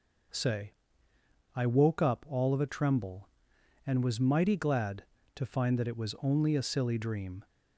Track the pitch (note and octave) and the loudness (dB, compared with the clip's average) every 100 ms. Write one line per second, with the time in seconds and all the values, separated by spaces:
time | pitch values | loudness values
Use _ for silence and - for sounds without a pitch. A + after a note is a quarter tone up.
0 | _ _ _ - C3 G#2 G2+ _ _ _ | _ _ _ -4 -4 -4 -8 _ _ _
1 | _ _ _ _ _ B2+ B2 B2 D3+ - | _ _ _ _ _ -4 2 4 4 4
2 | D3+ A#2 - B2+ C3 C3+ C#3 - C#3+ C3+ | 0 0 -4 -2 0 0 -2 0 2 2
3 | G2 F#2+ - _ _ _ _ _ - B2+ | 0 -12 -18 _ _ _ _ _ -2 0
4 | B2 A2+ C3 D3+ F3+ G3 D3+ C3 G#2 G2 | 0 2 2 4 2 2 0 0 -2 -6
5 | - _ _ - B2+ C3+ B2 B2 A#2+ A#2 | -14 _ _ -8 -4 -2 0 0 0 -4
6 | A2 - C3+ C#3+ D3+ D3+ - C#3+ B2 A#2 | -6 -4 0 2 2 0 -2 -2 0 -2
7 | A2+ G#2+ F#2+ F#2 - _ _ | -2 -4 -6 -10 -14 _ _